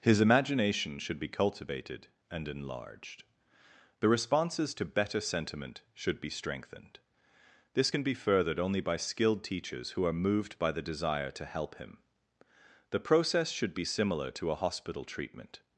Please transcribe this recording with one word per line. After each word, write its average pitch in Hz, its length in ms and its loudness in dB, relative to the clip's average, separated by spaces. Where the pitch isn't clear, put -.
His 110 180 8
imagination 110 760 4
should 73 220 -6
be 76 80 -4
cultivated 71 800 -2
and 80 160 -6
enlarged. 65 760 -10
The 107 100 4
responses 147 640 2
to 101 120 -4
better 104 360 0
sentiment 76 600 -6
should 80 260 -2
be 76 100 -6
strengthened. - 680 -10
This 131 160 4
can 143 160 -2
be 131 100 0
furthered 87 460 4
only 95 200 2
by 85 160 0
skilled 110 460 0
teachers 71 480 -6
who 92 140 0
are 82 80 2
moved 98 440 0
by 82 140 2
the 78 120 -4
desire 76 500 -4
to - 120 -10
help 76 340 -8
him. 50 200 -16
The 101 100 -2
process 165 500 2
should 98 240 -4
be 87 100 -4
similar 82 480 0
to 82 200 -2
a 73 40 0
hospital 80 480 -4
treatment. - 540 -10